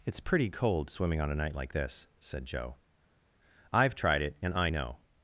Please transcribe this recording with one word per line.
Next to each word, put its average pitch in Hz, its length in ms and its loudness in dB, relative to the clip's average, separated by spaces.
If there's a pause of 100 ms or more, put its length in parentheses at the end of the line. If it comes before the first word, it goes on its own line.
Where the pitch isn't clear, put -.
"It's - 160 -4
pretty 147 300 2
cold 87 400 0
swimming 82 320 0
on 73 80 0
a 73 60 0
night 76 180 -2
like 67 220 -8
this," - 340 -4 (140)
said 65 240 -8
Joe. 62 320 -6 (920)
"I've 123 240 4
tried 73 280 4
it, 73 180 -2
and 87 140 -2
I 87 160 2
know." 69 300 -2 (260)